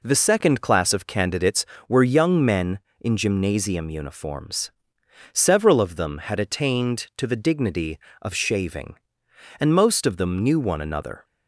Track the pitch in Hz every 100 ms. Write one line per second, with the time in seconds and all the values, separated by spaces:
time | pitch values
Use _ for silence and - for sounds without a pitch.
0 | 117 139 - 214 170 131 - 101 90 101
1 | - 107 92 87 90 - - - _ 123
2 | 123 143 170 180 127 98 90 95 _ _
3 | 117 110 107 98 98 104 101 87 80 78
4 | 71 - 76 71 - - - _ _ _
5 | _ _ - - - 202 220 139 95 85
6 | 78 73 - 104 104 - 143 123 123 120
7 | - - 123 117 156 151 113 85 80 78
8 | - _ - - - 104 87 78 - -
9 | _ _ _ _ - - 151 170 220 -
10 | 135 90 90 92 120 160 113 78 78 76
11 | 62 - _ _